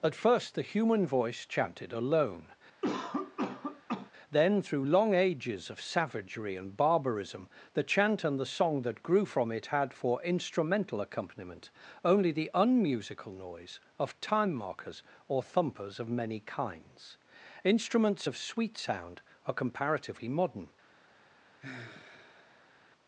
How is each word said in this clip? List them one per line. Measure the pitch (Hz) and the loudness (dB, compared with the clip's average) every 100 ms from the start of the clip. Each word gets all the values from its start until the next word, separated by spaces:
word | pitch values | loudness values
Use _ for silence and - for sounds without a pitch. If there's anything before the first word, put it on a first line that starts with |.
At | 160 | 0
first | - 226 240 - | 2 4 4 2
the | - | -6
human | 131 202 226 226 | -2 2 4 4
voice | 165 131 117 123 | 4 2 0 -4
chanted | - - 98 - - | -4 0 0 -4 -8
alone; | 113 123 160 127 85 78 - - _ - - - - - - - - 294 294 - 208 - - - | -4 2 2 2 -2 -14 -20 -20 _ -4 -2 -4 -6 -6 -4 -6 -4 -10 -12 -8 -8 -8 -20 -2
then | 147 170 202 | 2 4 2
through | - 143 135 | 0 -2 4
long | 180 220 180 | 4 4 4
ages | 190 147 123 98 - | 2 0 -6 -6 -8
of | 110 | -12
savagery | - 175 156 117 95 120 104 92 | -4 -2 -2 -6 -8 -8 -6 -6
and | 95 101 | -8 2
barbarism | 147 170 131 107 92 92 95 - - | 4 4 2 -2 -4 -10 -14 -20 -6
the | - | -4
chant | 143 - 208 208 | 2 4 4 2
and | 156 135 | 0 0
the | 131 | -4
song | - 175 147 | 2 2 2
that | 123 110 | -2 -4
grew | - 190 202 | 2 4 4
from | 143 113 | 0 0
it | 113 - | -2 -2
had, | 147 135 | 0 0
for | - 127 120 | 0 0 0
instrumental | 175 180 - - 156 208 190 107 | 0 -2 0 0 2 0 0 -4
accompaniment, | 101 - 95 - 90 85 - - - - | -4 -4 -6 -10 -12 -14 -18 -20 -20 -2
only | 170 202 175 | 4 6 4
the | 151 156 | 0 0
unmusical | 175 226 254 175 120 - 104 117 | 2 4 6 4 0 -4 -12 -12
noise | 95 92 87 90 - _ - | -10 -10 -12 -14 -18 _ -6
of | 139 - | -6 -4
time | - 214 208 | 0 2 2
markers | 135 98 - - - - - - | 0 -6 -8 -12 -14 -18 -20 -4
or | 135 | -4
"thumpers" | - 180 156 - 101 98 | 2 2 2 -2 -12 -8
of | 113 | -4
many | 120 113 110 | -2 -2 -6
kinds: | - - 117 80 - - - - _ - - - | -6 -4 -4 -6 -18 -20 -20 -20 _ -20 -20 -2
instruments | 180 220 - 233 214 190 | 2 2 2 4 4 2
of | 151 | -4
sweet | - - - 226 - | -6 -6 -4 -4 -4
sound | - 101 87 87 - - | -4 -4 -4 -14 -20 -8
are | - | -6
comparatively | 131 127 - 143 151 - - 117 | -2 -2 0 0 0 -2 -8 -4
modern. | 147 180 107 80 _ _ _ _ _ _ _ _ _ 135 127 117 - - - - - - - _ _ _ _ | 0 -2 -2 -12 _ _ _ _ _ _ _ _ _ -14 -14 -14 -18 -20 -20 -20 -20 -20 -20 _ _ _ _